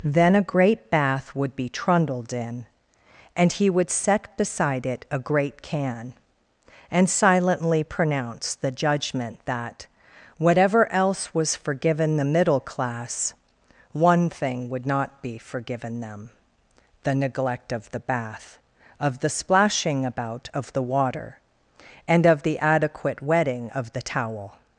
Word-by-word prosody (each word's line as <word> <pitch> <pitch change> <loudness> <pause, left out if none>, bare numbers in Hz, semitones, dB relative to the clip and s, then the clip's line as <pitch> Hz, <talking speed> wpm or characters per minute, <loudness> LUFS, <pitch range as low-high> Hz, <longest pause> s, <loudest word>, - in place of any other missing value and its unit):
Then 170 +4 +5
a 205 - +6
great 190 +3 +3
bath 135 -4 +1
would 140 -2 -3
be 130 -2 -5
trundled 135 -9 0
in, 120 0 -7 0.7
and 175 -1 +4
he 200 -1 +3
would 180 -2 +1
set 205 0 +1
beside 155 - -1
it 125 -2 -5
a 145 - -2
great 145 +1 -1
can, 130 -6 -6 0.8
and 180 +2 +4
silently 180 -4 +4
pronounce 140 -8 -2
the 135 - -3
judgment 140 -4 -2
that, 120 -5 -6 0.5
whatever 190 +7 +5
else 190 0 0
was 160 -2 +2
forgiven 155 +2 0
the 140 - +1
middle 165 -1 +3
class, 120 -3 -4 0.6
one 175 +2 +4
thing 125 -6 -5
would 130 0 -7
not 140 0 -2
be 120 -4 -9
forgiven 120 -1 -9
them, 110 0 -13 0.7
the 140 - 0
neglect 130 -2 -2
of 115 -2 -7
the - - -6
bath, 115 -4 -6 0.4
of 145 -3 -2
the 155 - 0
splashing 185 -7 +2
about 120 -1 -6
of 140 - -7
the 135 - -1
water, 130 0 -2 0.7
and 170 +1 +5
of 165 -4 +7
the 155 -1 -1
adequate 155 -2 +1
wetting 135 -6 0
of 120 -4 -5
the 130 -2 -6
towel. 110 -6 -6
140 Hz, 140 wpm, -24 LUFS, 125-170 Hz, 0.8 s, of